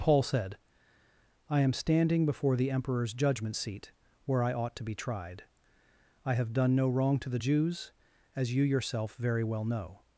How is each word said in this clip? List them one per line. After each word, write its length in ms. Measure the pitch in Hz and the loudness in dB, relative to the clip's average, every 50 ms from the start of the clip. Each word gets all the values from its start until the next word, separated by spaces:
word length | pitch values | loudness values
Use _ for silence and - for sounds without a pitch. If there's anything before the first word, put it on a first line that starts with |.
Paul 220 | - 160 151 139 127 | 6 6 4 4 4
said, 340 | - - 123 98 95 - - _ _ _ _ _ _ _ _ _ _ _ _ _ _ _ _ _ | 2 0 -2 -2 -4 -10 -14 _ _ _ _ _ _ _ _ _ _ _ _ _ _ _ _ _
"I 120 | - 151 143 | -2 0 2
am 140 | 139 135 123 | 2 2 0
standing 520 | - - - 160 165 165 160 170 165 160 | 0 0 2 4 4 4 4 2 2 2
before 300 | 147 139 - - 139 131 | 0 0 0 0 0 2
the 160 | 120 127 135 | 2 0 0
Emperor's 420 | 131 131 127 139 127 120 120 110 113 | 0 -2 -2 -2 -2 -2 -2 -4 -2
judgment 420 | 123 143 143 135 110 110 110 110 | 0 0 0 0 0 -4 -6 -4
seat, 360 | - - 117 95 104 - - _ _ _ _ _ _ _ | -6 -6 -6 -8 -10 -14 -18 _ _ _ _ _ _ _
where 160 | - 135 123 | -2 0 2
I 100 | 120 123 | 2 0
ought 240 | 131 120 117 117 _ | 0 -2 -4 -4 _
to 60 | - 113 | -8 -8
be 120 | 113 107 | -6 -6
tried. 480 | - - - 117 98 87 87 90 95 - _ _ _ _ _ _ _ _ _ _ _ _ _ _ _ _ | -6 -6 -6 -6 -6 -8 -10 -12 -14 -16 _ _ _ _ _ _ _ _ _ _ _ _ _ _ _ _
I 80 | 131 127 | -2 -2
have 200 | 120 123 110 113 | 0 -2 -2 0
done 220 | 131 127 127 131 | 2 2 4 4
no 140 | 131 131 131 | 4 2 2
wrong 300 | 123 131 131 135 139 131 | 2 2 2 2 2 0
to 100 | - 135 | 0 -4
the 80 | 123 | -4
Jews, 560 | 120 107 131 151 151 156 170 175 - - - _ _ _ _ _ _ _ _ _ | -2 0 2 2 2 2 0 -2 -6 -10 -16 _ _ _ _ _ _ _ _ _
as 200 | 139 131 117 123 | -4 -2 0 2
you 100 | 135 143 | 2 2
yourself 540 | 143 135 131 117 - - 117 110 110 - | 2 2 0 -2 -2 -4 -4 -4 -4 -6
very 260 | - 117 123 117 113 113 | -4 -2 0 0 0 0
well 220 | 110 113 107 110 | 0 -2 -2 -2
know. 340 | 113 120 110 90 90 92 - _ _ _ | -2 -2 -4 -4 -8 -12 -18 _ _ _